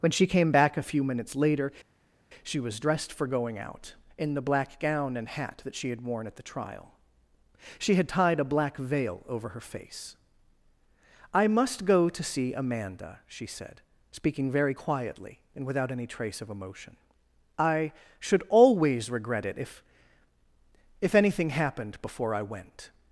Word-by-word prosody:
When 165 - +4
she 185 +3 +5
came 170 -3 +4
back 145 +1 +6
a 155 - -1
few 145 0 -1
minutes 125 -3 -4
later, 145 -1 +2 0.7
she 150 - -4
was 115 -4 -5
dressed 155 +1 0
for 150 - -3
going 120 -4 -2
out, - - -12 0.2
in 150 -2 -2
the 140 - -3
black 140 0 -1
gown 145 -4 -1
and 115 0 -7
hat 145 -3 -8
that 135 - -10
she 130 - -4
had 120 0 -8
worn 115 -3 -5
at 100 - -14
the - - -17
trial. - - -11 0.9
She 205 - +3
had 185 -6 +3
tied 170 -2 +3
a - - +2
black 145 +1 0
veil 130 -9 -3
over 115 -2 -6
her - - -12
face. - - -12 1.2
"I 195 +4 +5
must 240 0 +2
go 180 -4 +6
to 175 0 -6
see 130 -3 -2
Amanda," 115 -8 -6
she - - -11
said, - - -13 0.3
speaking 140 -4 -2
very 145 -1 +2
quietly 135 -2 -6
and 135 - -9
without 135 -1 -2
any 120 -2 -6
trace 110 -5 -7
of 110 -1 -12
emotion. 95 -2 -13 0.6
"I 155 -1 +2 0.3
should 195 -5 +2
always 160 - +7
regret 110 -3 -3
it 95 - -5
if - - -10 1.2
if 190 +2 0
anything 195 -6 +5
happened 130 -8 -3
before 115 -3 -4
I 105 - -2
went." 100 -4 -12
140 Hz, 170 wpm, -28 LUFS, 120-155 Hz, 1.2 s, always